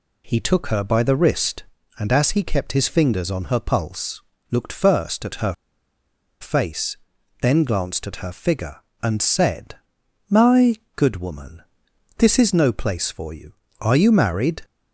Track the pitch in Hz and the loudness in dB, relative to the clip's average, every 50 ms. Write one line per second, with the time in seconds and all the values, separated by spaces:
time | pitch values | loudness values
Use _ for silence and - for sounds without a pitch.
0 | _ _ _ _ _ - 120 117 - - 185 180 - - 110 104 101 101 113 113 | _ _ _ _ _ -4 -4 -2 0 0 0 0 0 0 -2 -2 0 0 0 2
1 | 120 127 135 139 175 143 - - - - - - - - _ _ _ _ _ - | 2 2 2 2 2 2 2 0 -6 -6 -8 -10 -18 -20 _ _ _ _ _ -6
2 | 110 101 123 143 147 - - 202 190 - - 147 - - - 135 - - - 165 | -2 0 2 2 2 0 -2 -2 0 2 0 0 0 0 -2 -2 -2 2 2 2
3 | 156 135 107 92 87 90 98 95 87 - 131 117 - - 135 101 80 78 - - | 2 2 2 0 -2 -4 -4 -6 -2 -2 -2 -2 0 0 -2 -2 -2 -4 -10 -12
4 | - - - - _ _ _ _ _ _ - 123 - - - - - 196 170 104 | -12 -12 -12 -14 _ _ _ _ _ _ -4 -4 -4 -4 -8 0 2 2 2 2
5 | 82 - - - - 95 - - - 101 87 _ _ _ _ _ _ _ _ _ | -2 -4 -8 -8 -8 -10 -6 -4 -4 -4 -4 _ _ _ _ _ _ _ _ _
6 | _ _ _ _ _ _ _ _ - - - 143 107 82 76 - - - - - | _ _ _ _ _ _ _ _ -10 -2 -2 -2 -2 -2 -6 -8 -8 -8 -10 -14
7 | _ _ _ _ _ _ _ _ - 123 139 165 156 120 110 98 90 90 92 - | _ _ _ _ _ _ _ _ 0 2 2 2 2 2 0 -2 -2 -4 -8 -8
8 | - 101 - - - 90 90 - - 175 165 - - 76 - - _ _ _ _ | -8 -10 -10 -10 -10 -10 -10 -4 -2 -2 -2 -2 -6 -12 -12 -18 _ _ _ _
9 | - 113 110 104 - - - - 180 117 82 - - - - _ _ _ _ _ | -4 -2 -2 -2 -2 -2 0 0 0 0 -2 -6 -14 -20 -20 _ _ _ _ _
10 | _ _ _ _ _ _ 196 214 233 247 247 254 247 240 220 - _ _ _ - | _ _ _ _ _ _ 4 6 6 6 6 6 4 4 2 -2 _ _ _ 0
11 | 147 131 101 87 87 90 78 71 69 67 82 82 - _ _ _ _ _ _ _ | 0 0 2 -2 -8 -8 -8 -10 -14 -16 -18 -20 -20 _ _ _ _ _ _ _
12 | _ _ _ - 233 214 - - 240 208 - 170 156 127 110 - - 107 92 85 | _ _ _ 2 4 4 6 4 2 4 4 4 2 2 2 0 -4 -4 -4 -4
13 | - - - - 82 78 80 76 65 - _ _ _ _ _ _ - 110 123 147 | -8 -8 -8 -8 -10 -10 -10 -12 -16 -20 _ _ _ _ _ _ -2 0 2 4
14 | 190 233 226 196 120 92 82 95 117 156 165 - - _ _ _ _ _ | 4 6 6 4 2 2 0 0 -2 -2 -2 -4 -14 _ _ _ _ _